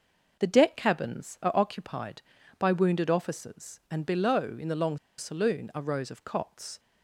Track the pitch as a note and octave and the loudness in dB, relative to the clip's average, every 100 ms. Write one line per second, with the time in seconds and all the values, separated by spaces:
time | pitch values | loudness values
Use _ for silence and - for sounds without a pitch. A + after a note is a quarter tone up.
0 | _ _ _ _ F#3 A#3+ - - A3+ E3 | _ _ _ _ 6 8 6 4 2 2
1 | - - - - F#3 - G#3 - - C3 | -2 -8 -12 -4 0 2 2 -2 -10 -8
2 | A2 - _ _ - _ F#3+ F3+ F#3 F3 | -8 -12 _ _ -20 _ 2 4 2 2
3 | E3 F3 F3 - A2 - - - _ D#3 | 2 0 0 -10 -12 -16 -18 -20 _ -6
4 | D3+ F3+ G#3 B3+ C3 A#2 D#3+ D#3 D#3+ D3 | -2 0 2 0 -2 -8 -6 -2 -2 -2
5 | _ - - D#3 A3 D3+ A#2+ D3+ C#3+ C#3+ | _ -16 -10 -2 0 -2 -6 -6 -2 -4
6 | C3 A#2 - - - - - - _ _ | -4 -12 -6 -6 -6 -12 -16 -16 _ _